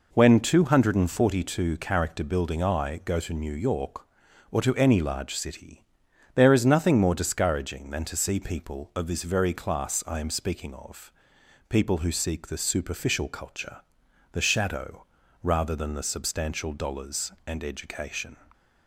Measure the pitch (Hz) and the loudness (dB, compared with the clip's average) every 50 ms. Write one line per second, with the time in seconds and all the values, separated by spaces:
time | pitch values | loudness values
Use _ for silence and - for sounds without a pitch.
0 | _ _ _ 120 117 120 117 113 113 - - 170 175 123 147 139 113 107 98 101 | _ _ _ 6 8 10 8 8 6 4 4 4 4 6 4 4 4 4 4 4
1 | 92 85 - - 120 104 98 92 85 - - - 90 85 78 - - - 98 87 | 2 2 2 2 2 2 2 0 -4 -4 -4 -2 -2 -2 -2 -4 -4 -2 0 0
2 | 82 80 - - 80 73 92 90 87 80 80 78 87 95 98 78 69 69 78 85 | 0 -2 -4 -6 -6 -2 -2 -2 0 -2 -2 0 0 0 0 0 -2 -4 -8 -10
3 | - - 87 85 - - 82 78 78 76 73 76 101 131 104 69 67 - _ - | -6 -4 -4 -4 -2 -4 -6 -6 -4 -6 -6 -4 -2 -2 -2 -4 -6 -8 _ -20
4 | - _ _ _ _ _ _ - _ _ - 110 110 127 123 120 135 135 120 92 | -20 _ _ _ _ _ _ -20 _ _ -4 0 0 0 2 4 4 6 6 4
5 | 78 69 67 67 - - - - - - - - - - - _ _ _ _ _ | 4 0 -4 -6 -6 -8 -8 -8 -8 -8 -10 -12 -18 -20 -20 _ _ _ _ _
6 | _ _ _ _ _ _ _ 131 127 131 135 127 117 127 147 160 160 185 151 110 | _ _ _ _ _ _ _ 6 8 8 8 8 6 6 4 6 4 4 6 6
7 | 95 90 87 82 87 - - - 95 87 78 71 67 - - 65 69 69 73 78 | 6 4 4 0 -2 -4 0 0 2 2 2 -2 -4 -8 -12 -12 -12 -8 -6 -6
8 | 82 - - - - - 98 95 - - 95 76 _ - 73 69 73 - _ 87 | -6 -6 -4 -4 -2 -2 -2 -4 -4 -4 -8 -6 _ -10 -12 -12 -12 -8 _ -6
9 | 85 80 87 82 - 85 95 92 92 90 87 - - 101 82 73 69 - - - | -4 -4 -4 -6 -4 -2 0 2 2 0 -2 -4 -4 -4 -4 -4 -4 -4 -6 -6
10 | - 82 82 78 76 78 - - _ 98 85 - - 76 65 67 71 - - - | -6 -4 -6 -4 -4 -4 -6 -4 _ -6 -6 -6 -10 -14 -14 -14 -18 -18 -20 -20
11 | - - _ _ _ _ _ _ _ _ _ _ _ _ 123 110 101 - 95 80 | -20 -20 _ _ _ _ _ _ _ _ _ _ _ _ 0 0 2 2 0 0
12 | 80 87 82 - - 92 82 78 - - - 76 - - - 95 78 - 85 - | 0 -2 -2 -2 -2 -4 -4 -6 -8 -10 -8 -6 -4 -2 -2 -2 -2 -4 -10 -6
13 | - 131 - - 76 69 - - - - _ - - - - - _ _ _ _ | -2 -2 -2 -2 -4 -6 -8 -12 -14 -14 _ -12 -12 -12 -14 -18 _ _ _ _
14 | _ _ _ _ _ _ - 85 - - - 113 101 92 78 65 65 - - - | _ _ _ _ _ _ -4 -2 0 0 2 0 0 -2 -4 -6 -8 -10 -14 -18
15 | - _ _ _ _ _ _ _ - 87 85 80 80 76 82 73 78 73 73 71 | -20 _ _ _ _ _ _ _ 0 2 2 2 2 0 -2 -4 -4 -4 -4 -4
16 | 71 - - 73 - - - 87 80 78 76 - - 80 73 71 80 69 69 69 | -6 -6 -6 -6 -6 -6 -4 -4 -4 -4 -4 -4 -6 -6 -6 -4 -6 -6 -6 -8
17 | 67 69 69 - - - - _ _ - 82 78 76 73 67 64 - - - - | -10 -8 -6 -6 -8 -8 -12 _ _ -8 -8 -6 -6 -8 -8 -10 -12 -14 -10 -10
18 | 73 71 - - - 85 87 - - _ _ _ _ _ _ _ _ | -10 -8 -8 -10 -10 -10 -14 -20 -20 _ _ _ _ _ _ _ _